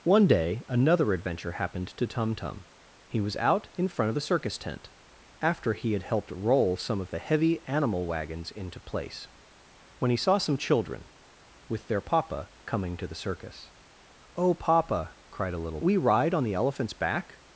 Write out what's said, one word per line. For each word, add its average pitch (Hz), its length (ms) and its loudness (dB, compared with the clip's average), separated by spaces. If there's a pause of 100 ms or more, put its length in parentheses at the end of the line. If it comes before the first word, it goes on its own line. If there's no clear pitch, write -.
One 202 220 8
day 101 420 4
another 131 460 4
adventure 87 400 -4
happened 90 360 -4
to - 180 -2
Tum 113 280 -2
Tum. 92 300 -8 (420)
He 113 140 -2
was 104 160 -2
out 135 400 0
in 185 100 0
front 110 220 0
of 117 60 -2
the 139 80 -2
circus 160 340 -2
tent, - 360 -10 (500)
after 156 320 0
he 110 180 -2
had 98 120 -2
helped 104 280 -2
roll 98 460 2
some 98 240 -4
of 90 80 -8
the 85 80 -6
heavy 160 480 0
animal 123 400 0
wagons 80 440 -6
into 92 300 -10
place, - 480 -8 (680)
when 123 120 0
he 120 60 4
saw 190 220 2
some 151 180 0
children, 92 480 0 (640)
with 113 180 -6
their 101 140 0
papa, 82 480 -2 (160)
coming 90 320 -2
to 90 100 -6
the 85 140 -10
circus. - 500 -8 (640)
"Oh, 180 200 2
papa!" 156 560 2 (180)
cried 92 240 -4
a 85 80 -4
little 82 200 -4
we 196 140 4
ride 135 380 4
on 147 100 2
the 107 100 0
elephant's 117 400 -2
back?" 98 440 -4 (180)